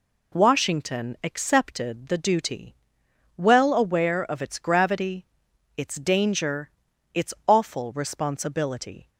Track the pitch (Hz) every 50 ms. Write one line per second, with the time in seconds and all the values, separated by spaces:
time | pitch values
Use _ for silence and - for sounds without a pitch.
0 | _ _ _ _ _ _ - 170 196 233 269 - - - 170 151 - - 135 120
1 | 120 120 123 _ - 170 _ - - - 277 269 - - - - 120 120 117 117
2 | 127 - 175 175 - 202 180 170 - - - - - - _ _ _ _ _ _
3 | _ _ _ _ _ _ _ - 175 214 240 254 269 285 285 240 233 180 180 170
4 | 165 170 170 180 180 - 151 135 139 - - - - 165 170 180 190 180 202 190
5 | 190 190 185 185 _ _ _ _ _ _ _ _ _ _ _ - 151 - - 151
6 | 139 175 185 196 208 208 202 - 165 147 143 147 147 _ _ _ _ _ _ _
7 | _ _ _ 170 165 - - _ _ - 214 220 220 - - 139 120 120 113 143
8 | 143 - - - 156 147 143 - - 151 135 160 151 135 127 117 - 104 95 90
9 | - _ _